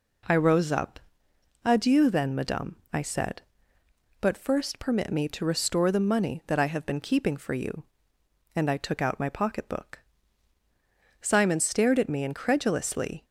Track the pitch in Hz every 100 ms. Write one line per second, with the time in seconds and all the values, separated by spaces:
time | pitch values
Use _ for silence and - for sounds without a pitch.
0 | _ _ - 165 160 160 156 143 - -
1 | - _ _ _ _ _ 233 240 247 277
2 | 285 175 139 135 131 - - - _ 151
3 | 143 - - - _ _ _ _ _ _
4 | _ _ 196 190 - 277 277 - - 226
5 | - 156 147 - 160 165 - 175 180 196
6 | 196 226 175 165 - 151 143 156 - 143
7 | - 160 - 143 - 131 - - - _
8 | _ _ _ _ _ 170 151 139 - 156
9 | 131 - 139 - 214 - - - - -
10 | _ _ _ _ _ _ _ _ _ _
11 | _ _ - 214 202 160 - - 226 262
12 | 226 143 139 - - 285 240 160 - -
13 | - 160 _